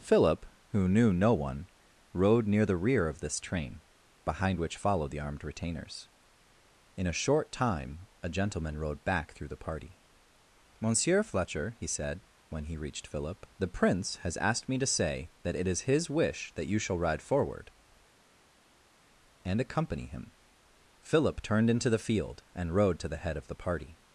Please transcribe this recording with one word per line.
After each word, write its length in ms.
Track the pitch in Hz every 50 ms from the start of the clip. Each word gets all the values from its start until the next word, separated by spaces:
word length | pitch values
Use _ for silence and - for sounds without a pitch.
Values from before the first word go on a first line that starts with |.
Philip, 460 | - - 214 208 117 80 80 - - - - _ _ _
who 200 | - 104 92 90
knew 240 | 95 110 120 110 90
no 200 | 87 98 117 117
one, 360 | 78 71 69 65 71 85 - _ _ _ _ _ _ _ _
rode 360 | - 87 95 101 113 120 117
near 180 | 101 101 107 110
the 100 | 95 95
rear 320 | 85 90 120 135 113 85
of 120 | 80 71 -
this 200 | - 73 - -
train, 440 | - - 98 87 73 62 - - - _ _ _ _ _ _ _ _
behind 340 | 87 78 - 95 95 95 80
which 180 | 82 78 -
followed 340 | - - 101 101 87 73 69
the 100 | 71 71
armed 240 | 73 73 73 73 -
retainers. 640 | 76 - - - 85 82 73 64 - - - - _ _ _ _ _ _ _ _ _ _ _ _ _ _ _ _ _ _
In 100 | - 92
a 60 | 87
short 400 | 82 - - - 143 156 - -
time 540 | - - 127 120 92 73 65 67 71 85 92 - _ _
a 80 | - 87
gentleman 480 | 80 95 98 104 - 87 80 78 73 76
rode 260 | 78 76 73 71 _
back 280 | 98 95 85 73 -
through 160 | - - 76 71
the 160 | 73 - -
party. 360 | 85 80 76 62 85 - _ _ _ _ _ _ _ _ _ _ _ _ _ _ _ _ _
"Monsieur 420 | 110 113 117 - - 160 180 202
Fletcher," 540 | 214 - - 95 90 - - 78 73 110 120 -
he 80 | -
said, 360 | - - - 76 71 73 92 - _ _ _ _ _
when 160 | - 78 73
he 140 | 78 82 73
reached 280 | 76 71 - - -
Philip, 400 | - - 73 71 78 95 - - - - -
"the 100 | 95 90
prince 480 | - - - 220 123 87 101 - -
has 220 | - - 90 85 -
asked 300 | - 101 127 - - -
me 100 | 131 127
to 80 | 135
say 440 | 131 - - 98 80 69 64 73 - _ _
that 140 | - 87 78
it 120 | 73 90 92
is 140 | 90 -
his 280 | - - 131 156 170 156
wish 420 | 143 165 139 78 - - - - -
that 120 | - 80
you 120 | 73 101 107
shall 200 | - - 95 85
ride 240 | 87 82 78 73
forward, 480 | - - 127 143 110 71 - 50 - - - _ _ _ - - _ _ _ _ _ _ _ _ _ _ _ _ _ _ _ _ _ _ _ _ _ _ _ _ _ _ _ _ _
and 160 | 95 92 113
accompany 460 | 131 - - 156 165 - - - 62
him." 260 | 64 - 64 - - - _ _ _ _ _ _ _ _ _ _ _ _ _
Philip 420 | _ - - 160 139 95 - -
turned 280 | - - 107 107 113 117
into 200 | 117 120 - 131
the 140 | 110 104 -
field, 400 | - 113 95 73 - 69 - _ _ _
and 200 | 90 87 82 82
rode 240 | 101 104 95 85 -
to 80 | -
the 160 | 76 76 73 -
head 140 | 85 78
of 100 | 73 -
the 80 | - -
party. 440 | - - 90 87 78 71 65 - _ _ _